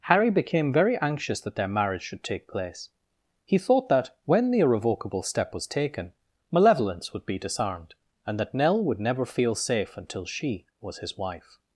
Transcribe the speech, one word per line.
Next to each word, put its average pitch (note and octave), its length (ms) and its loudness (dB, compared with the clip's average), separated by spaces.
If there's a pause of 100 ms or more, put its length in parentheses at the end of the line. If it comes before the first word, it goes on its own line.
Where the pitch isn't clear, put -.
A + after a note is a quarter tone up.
Harry G#3 260 6
became D#3+ 420 2
very G3 240 4
anxious D3 440 -2
that - 140 -8
their G2 120 -2
marriage G2 340 0
should - 220 -12
take - 240 -8
place. F2+ 420 -8 (560)
He F#3+ 140 2
thought B3+ 300 2
that, C3 260 2 (100)
when A3+ 240 2
the B3 120 2
irrevocable A2 600 2
step - 320 -4
was - 140 -8
taken, C#3+ 460 -6 (380)
malevolence D3 640 2
would G2+ 120 -10
be F#2+ 120 -4
disarmed, F#2 560 -6 (320)
and G#2+ 140 -4
that A2+ 160 -4
Nell E3+ 280 2
would A#2+ 160 0
never B2 280 0
feel A#2+ 260 0
safe G#2 440 -2
until F#2 280 -8
she A#2 400 -6 (140)
was F#2+ 180 -10
his - 200 -10
wife. F2+ 400 -8 (180)